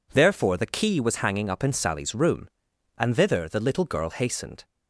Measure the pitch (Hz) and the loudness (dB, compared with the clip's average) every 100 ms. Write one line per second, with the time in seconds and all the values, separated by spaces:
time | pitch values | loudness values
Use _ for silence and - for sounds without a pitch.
0 | _ 127 170 - 101 90 110 - 214 180 | _ 4 4 4 0 0 -2 0 0 2
1 | 117 - 110 98 104 92 135 135 92 76 | 0 0 -2 -2 -2 -2 -2 0 -2 -4
2 | 73 110 165 80 - _ _ _ _ - | -6 0 0 0 -8 _ _ _ _ -2
3 | 120 117 202 95 80 107 120 160 185 78 | 0 2 2 2 0 -2 0 0 -2 -2
4 | 80 - 123 - - - - _ | -4 -2 -4 -4 -8 -14 -20 _